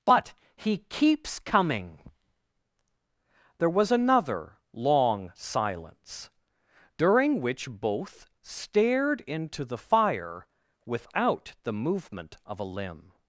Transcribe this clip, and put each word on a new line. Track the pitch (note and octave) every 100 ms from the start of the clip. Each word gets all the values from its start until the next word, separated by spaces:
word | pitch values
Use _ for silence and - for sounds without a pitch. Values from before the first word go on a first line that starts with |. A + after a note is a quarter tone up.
"But | - B3 - - _
he | _ A3 G#3
keeps | _ - D4+ D4+ - -
coming!" | - G#3 F3 A2 F2+ D#2 - _ _ _ _ _ _ _ _ _ _ _ _ _ _ _
There | E3+
was | F3+ G#3+
another | A#3+ B3 C4 D3 F#2+ D2+ _ _
long | A2 B2+ D3 B2 G#2 F#2 -
silence, | - B2+ G#2 F2+ E2 _ - - - _ _ _ _ _ _ -
during | E3 A#3 D4 B3
which | B2 C3 -
both | G2+ A2+ G#2 F#3+ - - _
stared | - - - G#3 A3+ C4 C#4+ D4
into | - D#3 D#3+ - B2
the | A#2+
fire | - A3+ G#3 A2 F2 E2+ - _ _ _ -
without | A#2 - - A#3+ - - -
the | A#2+
movement | G#2+ C#3 G3 - F#2+ E2 - -
of | G2+
a | G2
limb. | F#2+ F#2+ D#2+ E2+ _